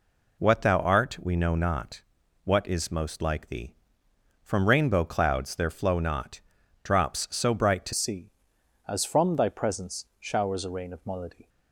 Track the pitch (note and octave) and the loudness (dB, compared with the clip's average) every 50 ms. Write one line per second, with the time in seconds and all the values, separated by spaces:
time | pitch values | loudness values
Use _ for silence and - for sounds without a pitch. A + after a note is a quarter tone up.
0 | _ _ _ _ _ _ _ _ G#2 G#2 A2+ - - A2 F#2 - - F2 F#2+ G#2 | _ _ _ _ _ _ _ _ 4 4 4 4 4 4 4 4 4 4 4 4
1 | B2 C3 - - - F2+ F2 E2+ E2+ E2+ E2 E2 E2+ F2 D#2+ C2 A1+ - - - | 4 0 -8 -8 -4 -2 0 2 2 2 2 2 2 0 0 -2 -6 -10 -16 -20
2 | _ _ _ _ _ _ _ _ _ F#2 F#2+ G2+ - - F#2 E2 - - E2+ D#2+ | _ _ _ _ _ _ _ _ _ 2 2 2 2 0 -4 -4 -4 -4 -4 -4
3 | D#2+ D2+ - - E2+ D#2+ D#2 D2+ - _ C2 B1 A#1 C2 _ _ _ _ _ _ | -4 -4 -4 -4 -2 -2 -2 -4 -6 _ -12 -10 -10 -12 _ _ _ _ _ _
4 | _ _ _ _ _ _ _ _ _ - - G2+ F#2+ G#2 B2 D3+ D3+ C3 G2 F2 | _ _ _ _ _ _ _ _ _ -4 0 2 4 4 4 4 4 2 2 2
5 | E2 - - - E2+ D2+ C#2 C2 C2+ - - - F2 D#2 - - - F#2+ F2+ F2 | 2 0 0 2 2 2 2 0 -4 -6 -4 -4 -4 -4 -4 -2 0 0 2 2
6 | E2 E2 D2+ C2+ - - - - _ _ _ _ _ _ _ _ _ - G2 F#2+ | 0 0 -2 -4 -6 -10 -18 -20 _ _ _ _ _ _ _ _ _ 0 2 2
7 | D#2+ C2 - - - - - - - A#2+ A#2 F#2+ A2+ G2+ F#2+ - - - - - | 2 0 -4 -8 -8 -8 -6 -2 -2 -2 0 2 2 2 2 0 -4 -8 -6 -6
8 | - - G#2 F2+ F2 - _ _ _ _ _ _ _ _ _ _ _ - G#2 A#2 | -4 -4 -6 -8 -10 -18 _ _ _ _ _ _ _ _ _ _ _ -6 -4 -4
9 | - - - D3 E3+ F#3 E3+ C#3 A#2+ G2+ - - - A2 F#2+ - F#2 F2+ - - | -4 2 2 2 2 4 2 2 0 0 0 -2 -2 -2 -2 -4 -8 -10 -10 -12
10 | - _ _ _ - - - A2 G#2 G2 F#2+ F#2 F#2 F#2 F2+ F#2 F2+ F2+ F2+ E2+ | -14 _ _ _ -10 -4 -2 -2 0 0 -2 -4 -6 -6 -8 -8 -8 -10 -14 -12
11 | _ G2 F#2+ F#2 F2 E2 - _ - _ _ _ _ _ | _ -8 -8 -8 -8 -12 -14 _ -20 _ _ _ _ _